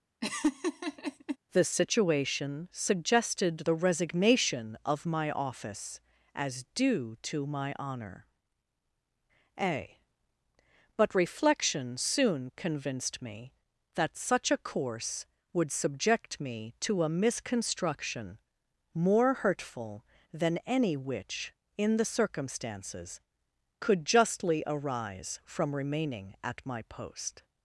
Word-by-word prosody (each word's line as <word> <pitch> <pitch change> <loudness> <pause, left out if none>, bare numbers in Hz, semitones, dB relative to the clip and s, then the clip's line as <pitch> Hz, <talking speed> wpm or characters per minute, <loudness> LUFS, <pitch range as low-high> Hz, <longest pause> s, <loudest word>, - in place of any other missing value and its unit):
The 180 -2 +6
situation 155 - +2
suggested 195 -3 +2
the 165 - +4
resignation 175 - +3
of 145 +3 -1
my 160 -2 0
office 125 -8 -6 0.4
as 130 -3 -4
due 215 - +1
to 145 -3 -3
my 140 -1 -4
honor; 125 -9 -8 1.3
a - - -2 1.0
but 215 -2 +4
reflection 175 - +3
soon 145 - +2
convinced 140 -7 -3
me 120 +2 -12 0.4
that 160 -3 0
such 250 +4 +2
a 290 - +5
course 115 - -4 0.3
would 165 -5 +1
subject 165 +9 +1
me 115 -5 -8
to 200 -6 +2
a 155 - +2
misconstruction 170 - -1 0.6
more 210 +10 +5
hurtful 120 - -3 0.3
than 165 +1 +1
any 235 - +2
which, 130 -8 -6 0.2
in 215 +2 +3
the 225 - +3
circumstances, 115 - -3 0.6
could 190 -8 +3
justly 185 -5 +5
arise 125 -10 -4
from 150 -5 -2
remaining 140 -8 -4
at 120 - -5
my 120 -4 -6
post. - - -9
150 Hz, 100 wpm, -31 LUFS, 125-185 Hz, 1.3 s, The